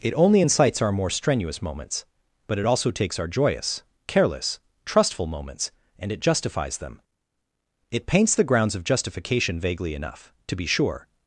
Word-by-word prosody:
It 115 0 -2
only 190 +5 +7
incites 165 -6 +4
our 105 -3 +2
more 95 -2 -1
strenuous 110 - -1
moments, - - -6 0.4
but 110 - -2
it 100 - -2
also 125 +2 +3
takes 105 -7 -3
our 85 - -3
joyous, 85 - 0 0.2
careless, - - +1 0.2
trustful 210 - +2
moments, 75 -4 -6 0.3
and 105 - -7
it 105 - -6
justifies 165 -2 0
them. - - -14 0.9
It 120 0 -4
paints 210 +6 +5
the 215 - +5
grounds 110 - +2
of 90 - -9
justification 120 -6 -1
vaguely 90 -3 -4
enough, 70 -3 -11
to - - -4
be - - -6
sure. - - 0
110 Hz, 165 wpm, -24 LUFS, 85-135 Hz, 0.9 s, only